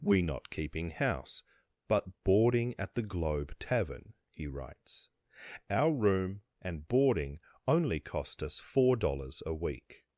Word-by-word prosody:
"We 100 -2 +5
not 80 -7 -3
keeping 80 +2 -4
house, 80 - -2 0.4
but 95 0 0
boarding 120 +5 +5
at 95 - -5
the 120 - 0
Globe 80 -8 -3
tavern," - - -2 0.2
he 80 - -8
writes. 70 -3 -11 0.6
"Our 155 +3 +4
room... 100 -6 +2 0.2
and 80 -4 -6
boarding 120 - +3 0.3
only 160 - +4
cost - - -6
us - - -4
four 130 -1 +4
dollars 70 -10 -2
a 80 - -1
week." 80 +2 -6
95 Hz, 135 wpm, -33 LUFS, 75-120 Hz, 0.6 s, We